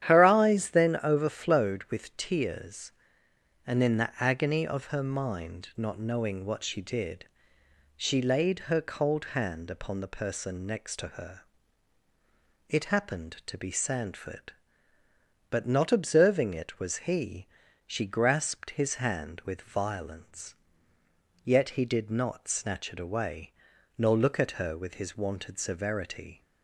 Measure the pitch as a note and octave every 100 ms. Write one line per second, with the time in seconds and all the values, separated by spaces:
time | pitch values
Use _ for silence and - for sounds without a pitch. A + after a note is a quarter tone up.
0 | - E3 F3+ G#3+ G#3+ G3+ - E3+ E3 D#3+
1 | D3+ D3+ D#3 - - D3+ G#2 G2 - A2+
2 | - - - F3 G#2+ E2 F2+ - - _
3 | _ _ _ _ _ _ - B2 B2 A2
4 | A#2 - B2+ C3 D3 D#3 D#3+ C#3 - C#3+
5 | C3+ C#3 C3+ F#2 E2 F2+ - - A2 G2+
6 | A2+ A#2+ A2 F#2+ G2 G#2+ - - F#2 A#2+
7 | F2+ - - _ _ _ _ _ _ _
8 | - C3+ B2+ C3 F3+ F3+ - E3 - -
9 | D3 D3+ - C#3 G2+ E2 E2+ F#2 - G2
10 | F#2+ - G#2 - F#2+ F2+ F#2+ A2 - -
11 | E2+ - E2+ F#2 _ _ _ _ _ _
12 | _ _ _ _ _ _ _ D3+ - G3+
13 | - F2+ E2 - - - F#2 - - C3
14 | G#2 - - - - - _ _ _ _
15 | _ _ _ _ _ A#2+ A#2+ C3 D#3+ A3+
16 | D#3+ D#3+ F#3+ F#3+ A2 E2 - - F#2 -
17 | - F3+ G#2+ F2+ - _ _ _ _ -
18 | G2+ A2+ A#2+ D3 - - - - C#3 -
19 | B2+ F2 D2+ E2 - F#2+ - G2+ G2+ G2+
20 | D#2 D#2 - - - - _ _ _ _
21 | _ _ _ _ - B2+ C3 - A#2+ A#2
22 | G#2 A2+ B2 - - - G#2+ F#2 - F#2
23 | F2 A2 G2+ D#2+ D#2+ _ - _ _ -
24 | A2+ A2+ C3 - C3 - F2 D#2+ F2+ -
25 | F#2+ - G2 F#2+ - F#2+ - F2 G2+ G#2+
26 | F#2 - - - _ _